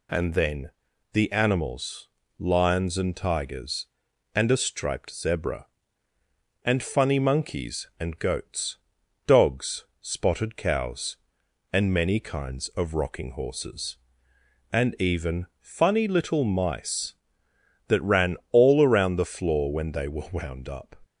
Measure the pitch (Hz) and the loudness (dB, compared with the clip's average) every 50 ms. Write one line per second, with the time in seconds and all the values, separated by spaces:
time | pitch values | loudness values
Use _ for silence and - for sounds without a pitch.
0 | _ _ 82 87 90 85 80 90 80 73 76 71 67 - _ _ _ _ _ _ | _ _ -2 -2 -2 0 0 0 0 0 -2 -6 -10 -12 _ _ _ _ _ _
1 | _ _ - 107 107 - 101 107 110 107 98 87 78 65 62 60 - - - - | _ _ 0 2 2 2 2 0 2 2 2 0 0 -4 -6 -10 -12 -12 -12 -16
2 | - _ _ _ _ _ _ - 87 90 87 87 90 87 90 92 95 90 85 95 | -20 _ _ _ _ _ _ -6 -2 2 4 4 4 4 4 2 0 -2 -2 -2
3 | 92 92 87 - - 92 82 78 71 67 67 64 60 - - - - _ _ _ | -2 -2 -4 -4 -2 -2 -2 -2 -4 -6 -10 -12 -8 -8 -10 -10 -10 _ _ _
4 | _ _ _ _ _ _ _ 104 113 113 127 131 - - - - - 71 67 67 | _ _ _ _ _ _ _ -2 2 2 2 0 0 -6 -6 -6 -6 -4 -6 -6
5 | - - - - - 87 85 82 - 64 60 57 - _ _ _ _ _ _ _ | -10 -16 -16 -4 -2 -2 -2 0 -2 -6 -6 -6 -12 _ _ _ _ _ _ _
6 | _ _ _ _ _ _ _ _ _ _ _ _ _ 123 127 131 - - - 143 | _ _ _ _ _ _ _ _ _ _ _ _ _ 0 0 0 -2 0 2 2
7 | 131 135 139 139 135 135 139 156 156 - - 69 62 57 - - - _ _ _ | 2 4 2 2 2 2 2 2 0 -2 -6 -8 -6 -6 -8 -12 -12 _ _ _
8 | 85 82 80 _ - 92 82 62 - _ - - - - - _ _ _ _ _ | -6 -6 -4 _ -2 -2 -2 -2 -4 _ -10 -8 -8 -8 -10 _ _ _ _ _
9 | _ _ _ _ _ - 139 123 98 73 67 65 - - - - _ _ _ _ | _ _ _ _ _ 6 8 8 8 6 2 -6 -10 -10 -10 -12 _ _ _ _
10 | _ - - - - 95 85 - 113 110 - - - 92 76 67 64 62 58 - | _ -12 -10 0 0 0 2 0 -4 -6 -8 -4 -2 -2 0 0 -2 -6 -8 -8
11 | - - - _ _ _ _ _ _ _ _ _ _ _ - 98 101 98 92 85 | -10 -12 -12 _ _ _ _ _ _ _ _ _ _ _ -2 0 2 2 2 2
12 | 85 90 101 110 - - - 78 69 65 65 65 - - _ - 87 80 80 78 | 2 2 0 -2 -2 -6 -8 -8 -6 -6 -8 -8 -10 -8 _ -4 -4 -2 -2 -2
13 | 71 67 - - 64 64 65 67 67 64 - - - - - - - - - _ | -2 -2 -6 -10 -10 -10 -8 -8 -8 -8 -8 -10 -12 -12 -10 -10 -12 -12 -12 _
14 | _ _ _ _ _ _ _ _ _ _ _ _ _ _ - 113 123 123 - - | _ _ _ _ _ _ _ _ _ _ _ _ _ _ 0 0 0 0 0 0
15 | 95 90 87 85 82 85 82 87 87 _ _ _ _ - - - 160 185 208 226 | 0 0 0 0 0 -2 -2 -2 -6 _ _ _ _ -20 0 2 2 4 4 2
16 | 220 202 190 175 - - 165 156 131 104 95 92 92 87 67 53 - - - - | 0 2 0 -2 0 0 0 0 0 0 0 0 0 -2 -2 -6 -8 -8 -6 -6
17 | - - _ _ _ _ _ _ _ _ _ _ _ _ _ _ _ _ 110 92 | -8 -10 _ _ _ _ _ _ _ _ _ _ _ _ _ _ _ _ 0 0
18 | 71 98 101 92 90 90 87 - _ _ - 120 123 135 143 151 151 131 117 101 | 4 4 4 4 4 2 0 -6 _ _ 6 8 8 8 8 6 6 6 6 4
19 | 95 92 90 87 87 - - - 95 85 78 76 71 71 73 78 78 80 73 73 | 4 2 2 0 -2 -4 -4 -4 -2 0 0 0 0 -2 -2 -2 -4 -4 -4 -4
20 | 71 71 76 76 - - - 82 71 69 65 65 64 71 67 65 - _ - - | -6 -4 -6 -8 -8 -6 -6 -6 -6 -6 -10 -10 -10 -10 -12 -12 -14 _ -20 -20
21 | - _ _ _ | -20 _ _ _